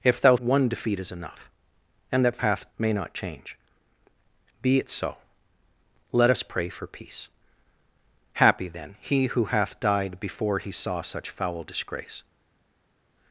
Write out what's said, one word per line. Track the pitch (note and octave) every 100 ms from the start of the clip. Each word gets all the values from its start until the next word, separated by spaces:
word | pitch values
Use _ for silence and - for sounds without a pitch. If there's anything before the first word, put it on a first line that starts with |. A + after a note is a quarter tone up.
If | B2+ -
thou | C3+ B2
one | A#2+ C#3 C3
defeat | A#2 A2+ G2
is | F#2
enough, | F2 E2+ - - _ _ _ _ _ _
and | C3 B2
that | -
hath | A2+ G2 - -
may | A2
not | G#2 F2
change, | - F#2 D2+ - - _ _ _ _ _ _ _ _ _ _
be | B2+ C3
it | -
so: | - D2 - _ _ _ _ _ _ _ _ _
let | A#2+ A#2+
us | B2
pray | - - F2
for | - F2+
peace. | - F2 - - _ _ _ _ _ _ _ _ _ _
Happy | - A#2+ - F2+
then | E2 D2+ -
he | - C#3 B2+
who | B2 G#2+
hath | A#2 G2+ -
died | G#2 G2+ G2 F#2
before | G2+ - G#2+ F#2+
he | G2+
saw | - G#2+ F2+
such | - F2+ -
foul | - F#2 E2+
disgrace! | D#2 - - C#2+ - - _ _ _ _ _ _ _ _ _ _ _